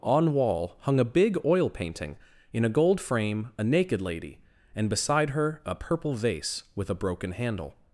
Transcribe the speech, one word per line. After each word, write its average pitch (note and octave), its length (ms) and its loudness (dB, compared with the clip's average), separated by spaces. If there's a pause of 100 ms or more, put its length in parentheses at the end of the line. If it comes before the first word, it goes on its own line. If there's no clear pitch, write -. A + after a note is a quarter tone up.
On D3+ 320 4
wall G2+ 460 0
hung C#3 200 2
a B2+ 60 4
big F#3 400 2
oil E3 240 4
painting D#2+ 480 -8 (340)
in A2+ 140 0
a A2+ 40 2
gold E3+ 300 4
frame G#2+ 600 -2
a A2 40 0
naked C3 380 2
lady E2 400 -8 (320)
and G#2+ 160 -2
beside D3 420 0
her D3+ 320 -2
a F3+ 120 -6
purple D#3+ 400 -4
vase G#2+ 500 -4 (100)
with G2 160 -6
a G2 40 -2
broken F2+ 380 -4
handle. G2+ 440 -6 (180)